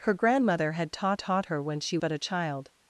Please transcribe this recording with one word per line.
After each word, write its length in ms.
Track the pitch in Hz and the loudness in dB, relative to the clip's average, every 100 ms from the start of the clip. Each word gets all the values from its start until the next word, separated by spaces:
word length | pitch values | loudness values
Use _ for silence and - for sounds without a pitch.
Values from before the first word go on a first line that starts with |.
Her 140 | - | 0
grandmother 560 | 190 226 269 233 170 156 | 2 4 4 4 2 0
had 200 | 160 165 | 0 -4
taught 280 | - 190 196 | -2 -2 -2
taught 280 | - 185 | 0 0
her 180 | 196 156 | 0 -4
when 160 | 147 151 | -2 -4
she 180 | - 170 | -2 0
but 160 | 160 | 0
a 60 | 151 | -2
child. 520 | - 180 160 139 135 _ | -2 -2 -2 -4 -8 _